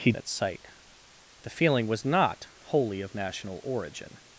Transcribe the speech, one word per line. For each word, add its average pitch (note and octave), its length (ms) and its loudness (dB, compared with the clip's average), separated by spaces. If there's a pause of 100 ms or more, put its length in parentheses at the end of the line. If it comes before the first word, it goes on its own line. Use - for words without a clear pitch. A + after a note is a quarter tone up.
He B2 120 6
at A2+ 140 -6
sight. - 400 -4 (760)
The - 60 -10
feeling C3+ 360 4
was A2 180 0
not C#3+ 440 2 (160)
wholly A2+ 360 0
of G2 140 -8
national F#2+ 500 -6
origin. G2 560 -8 (180)